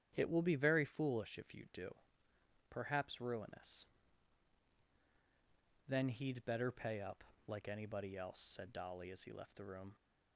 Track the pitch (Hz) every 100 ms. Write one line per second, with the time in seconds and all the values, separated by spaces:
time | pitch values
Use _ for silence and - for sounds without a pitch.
0 | _ - - 170 175 143 147 160 139 -
1 | 151 117 101 - - - - - 92 -
2 | - _ _ _ _ _ _ - 120 143
3 | 139 - 123 117 - - - - - _
4 | _ _ _ _ _ _ _ _ _ _
5 | _ _ _ _ _ _ _ _ - 131
6 | 131 117 135 123 - 117 123 - 113 107
7 | 95 - - - - 104 101 104 107 104
8 | 98 95 92 - - - 95 92 90 90
9 | 90 92 - 104 95 - 101 95 98 107
10 | _ _ _